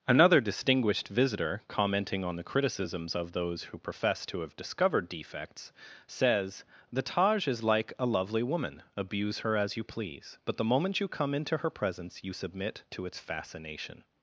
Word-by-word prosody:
Another 160 +5 +10
distinguished 115 +1 +3
visitor, 125 -4 +1
commenting 100 -1 +1
on 90 -1 -3
the 85 - -6
criticisms 90 -12 -1
of 85 0 -3
those 85 -1 -2
who - - -12
profess - - -1
to - - -5
have - - -8
discovered 85 - +1
defects, 85 -3 -9 0.4
says: 95 -1 +2 0.3
"The 130 +2 0
Taj 195 0 +3
is 120 -4 0
like 110 0 +3
a 125 - +2
lovely 110 0 +1
woman; 150 +9 -2 0.2
abuse 100 +2 -2
her 110 -1 +1
as 105 +1 0
you 110 - -2
please, 95 -13 -9
but - - -3
the - - +1
moment 140 - +3
you 200 - 0
come 145 -5 -1
into 155 +2 0
her 160 +2 -1
presence, 90 - -5
you 95 0 -6
submit 95 +3 -6
to 90 - -6
its 90 - -7
fascination." 80 -1 -8
105 Hz, 175 wpm, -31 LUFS, 95-130 Hz, 0.4 s, Another